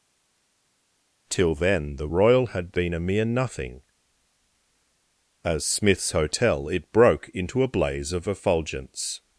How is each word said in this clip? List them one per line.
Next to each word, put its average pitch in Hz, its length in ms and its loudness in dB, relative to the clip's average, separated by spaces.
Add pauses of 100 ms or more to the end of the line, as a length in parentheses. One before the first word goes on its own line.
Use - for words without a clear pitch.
(1300)
Till 82 260 2
then 76 420 0
the 76 120 -6
Royal 117 400 4
had 90 240 -8
been 87 220 -2
a 82 80 -4
mere 98 240 0
nothing. 113 560 -6 (1600)
As 80 220 -2
"Smith's - 460 2
Hotel" 78 580 0
it 85 240 -6
broke 104 380 4
into 95 320 -4
a 131 60 0
blaze 73 440 -2
of 87 160 -4
effulgence. 82 920 -4 (180)